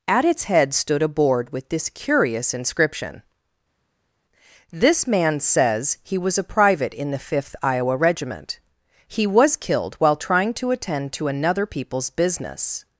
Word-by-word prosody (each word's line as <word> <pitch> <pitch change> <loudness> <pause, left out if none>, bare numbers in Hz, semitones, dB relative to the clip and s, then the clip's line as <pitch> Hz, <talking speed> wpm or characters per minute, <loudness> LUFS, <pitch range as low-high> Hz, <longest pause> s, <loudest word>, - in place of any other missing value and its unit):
At - - +3
its 340 -1 +1
head 140 -8 +3
stood 150 +1 +1
a 155 - +3
board 140 -6 0
with 130 +1 -9
this 160 -1 -2
curious 125 - 0
inscription: 130 +5 -2 1.5
"This 265 - +3
man 165 -9 +1
says 125 -3 +3
he 190 - -5
was 185 +1 0
a - - -1
private 200 0 +2
in 145 0 -7
the 140 - -4
Fifth 140 +1 -5
Iowa 130 -1 0
Regiment. 170 - -2 0.5
He 215 -2 -2
was 240 +9 +5
killed - - -3
while 150 -1 +3
trying 185 +8 0
to 250 -1 -3
attend 145 - -4
to 155 - -4
another 170 +9 -1
people's 130 -5 -5
business." 170 - -2
155 Hz, 150 wpm, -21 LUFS, 135-195 Hz, 1.5 s, was